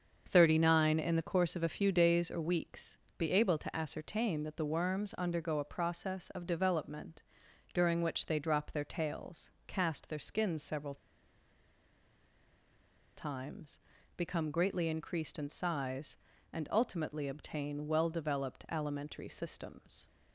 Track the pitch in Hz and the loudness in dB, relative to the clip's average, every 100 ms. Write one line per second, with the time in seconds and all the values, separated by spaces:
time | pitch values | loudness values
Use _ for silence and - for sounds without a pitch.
0 | _ - - 180 165 160 160 160 156 156 | _ -20 4 8 8 8 6 6 6 4
1 | 165 165 - 180 175 170 165 - 196 175 | 2 0 2 2 2 2 -2 2 2 6
2 | 170 170 175 170 160 180 - - - - | 6 6 0 -2 0 0 -2 -12 -14 -16
3 | _ _ 160 190 214 156 - 160 156 - | _ _ 0 2 4 2 -2 -4 -4 -6
4 | - 214 233 156 151 - 151 160 180 190 | -4 -2 0 0 -2 -2 -2 0 0 0
5 | 208 - 175 170 165 151 143 - 170 170 | -2 -2 -2 -2 0 -2 -2 -2 -2 -2
6 | 190 190 - 185 170 165 185 175 - 151 | -6 -6 -8 -8 -2 2 2 2 -2 -8
7 | 165 - _ - - - _ - 175 170 | -8 -14 _ -20 -20 -20 _ 2 4 4
8 | 170 - - 156 160 151 - 147 147 - | 2 0 -2 -2 2 0 0 -4 -4 -2
9 | 156 - - - - _ - - 170 143 | -2 -2 -8 -12 -16 _ -6 -2 0 -2
10 | - 151 - - 214 160 - 151 147 143 | -6 -6 -2 0 0 0 -2 -4 -6 -10
11 | _ _ _ _ _ _ _ _ _ _ | _ _ _ _ _ _ _ _ _ _
12 | _ _ _ _ _ _ _ _ _ _ | _ _ _ _ _ _ _ _ _ _
13 | _ - 156 135 135 - 151 - _ - | _ -10 -6 -4 -6 -10 -12 -14 _ -20
14 | _ - 175 175 156 151 185 180 165 160 | _ -6 -2 0 0 0 0 0 -2 -2
15 | - 170 156 - 143 - 180 151 135 131 | -4 -4 -4 -6 -6 -2 -2 -2 -2 -4
16 | 151 - - - _ 165 160 214 247 180 | -8 -12 -18 -20 _ -6 0 2 2 -2
17 | 156 151 139 147 - 151 147 147 151 156 | -2 -2 -6 -6 -6 -4 -4 -4 0 2
18 | 165 165 151 139 135 - - 160 147 143 | 2 0 -2 -2 -2 -6 -6 -2 -2 -4
19 | 143 - - - 165 - - - - - | -6 -8 -8 -6 -6 -6 -10 -12 -12 -12
20 | - _ _ | -12 _ _